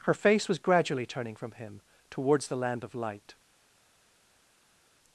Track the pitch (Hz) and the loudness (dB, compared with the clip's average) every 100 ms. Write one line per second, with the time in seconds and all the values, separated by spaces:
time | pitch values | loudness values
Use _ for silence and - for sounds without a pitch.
0 | - - 202 214 - 170 - 180 160 135 | 0 4 4 4 2 -2 4 4 4 -2
1 | 120 135 117 107 117 104 110 104 _ _ | -4 -6 -8 -10 -14 -12 -14 -16 _ _
2 | _ - 135 147 - 131 123 120 113 123 | _ -2 4 2 2 -2 -2 -4 -6 -6
3 | 113 104 - - _ _ _ _ _ _ | -6 -8 -16 -20 _ _ _ _ _ _
4 | _ _ _ _ _ _ _ _ _ _ | _ _ _ _ _ _ _ _ _ _
5 | _ | _